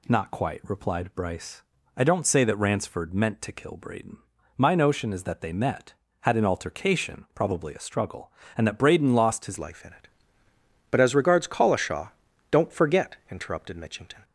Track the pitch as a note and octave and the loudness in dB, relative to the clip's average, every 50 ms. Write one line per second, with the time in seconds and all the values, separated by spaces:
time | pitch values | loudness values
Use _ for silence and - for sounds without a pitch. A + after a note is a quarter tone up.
0 | _ - A#2+ G#2+ F#2+ - - - F#2 D#2+ - - - - G2+ - - G2+ F2+ E2+ | _ 2 0 0 0 -2 -6 -4 -4 -4 -4 -8 -8 -8 -8 -4 -4 -4 -2 -2
1 | F2 F2+ _ - F2+ E2+ E2+ E2+ - - - - _ _ _ _ _ _ _ - | -4 -6 _ -6 -6 -6 -6 -8 -10 -16 -16 -18 _ _ _ _ _ _ _ 0
2 | C3 D#3 F3+ F#3 D3 - - C#3 B2+ G#2+ G#2 G2+ G#2 G2+ G#2 G2+ - - - F2+ | 2 2 2 2 0 2 2 4 4 2 2 0 2 0 0 0 -2 -6 -6 -8
3 | E2+ D#2+ F2+ G2 A2 A2 G2+ _ - - - - - - - E2 - - - - | -6 -4 0 0 0 0 0 _ -14 -14 -14 -14 -14 -14 -14 -14 -14 -14 -14 -14
4 | - - - - _ _ _ _ _ _ _ - B2+ D3+ F#3 F3 D3 D3 C#3+ - | -14 -16 -20 -20 _ _ _ _ _ _ _ 2 2 4 4 4 4 4 2 0
5 | - A2+ G2 F2+ F2+ - E2 _ - E2 E2+ F#2+ A#2+ C3+ - - - - - _ | -4 -4 -6 -4 -6 -8 -8 _ -8 -6 -4 -2 -2 -2 -2 -4 -14 -20 -20 _
6 | _ _ _ _ - C3 A#2 A2+ G#2+ G2 F#2 - - - - - - F#3+ F#3+ D#3 | _ _ _ _ -2 0 2 2 2 2 0 0 -4 -12 -12 -4 -2 0 0 0
7 | - - D#2 - - _ _ - G#2 G2+ F#2+ D#2+ D#2+ D2+ C#2+ - - - - A2+ | -2 -8 -10 -16 -18 _ _ -4 -2 -2 -2 -4 -6 -10 -12 -12 -16 -8 -4 -4
8 | A2 - - - - _ _ _ - - - - A2+ G#2+ G#2 G#2+ C3 D3 E3+ E3 | -4 -4 -8 -16 -16 _ _ _ -20 -10 -2 0 0 0 2 4 4 4 6 6
9 | C#3+ C3 B2 A#2 A2+ A2+ A2 - - - F#2+ - D#2 D#2+ F2 - - - - - | 4 4 4 4 4 4 2 -2 -8 -10 -10 -8 -10 -10 -12 -16 -20 -20 -20 -20
10 | - - _ _ _ _ _ _ _ _ _ _ _ _ _ _ _ _ - B2 | -20 -20 _ _ _ _ _ _ _ _ _ _ _ _ _ _ _ _ 4 4
11 | B2+ B2 B2+ C#3+ C3+ F3 F3 F3 - - - - - G3+ D3 - - - - D2 | 4 6 4 2 4 4 4 2 2 -2 0 2 4 4 4 2 0 -4 -4 -6
12 | F2+ - _ _ _ _ _ _ _ _ - D3+ E3 - - - E3+ D3 D#3+ F#3+ | -6 -10 _ _ _ _ _ _ _ _ 2 2 2 2 2 2 2 4 4 0
13 | D3+ - - _ _ - F2+ F2+ - - F2 D#2+ _ - F2+ E2+ E2 D#2 - - | 0 -2 -10 _ _ -14 -12 -12 -8 -6 -8 -8 _ -10 -12 -12 -12 -12 -14 -16
14 | D#2 - - - - _ | -16 -18 -20 -20 -20 _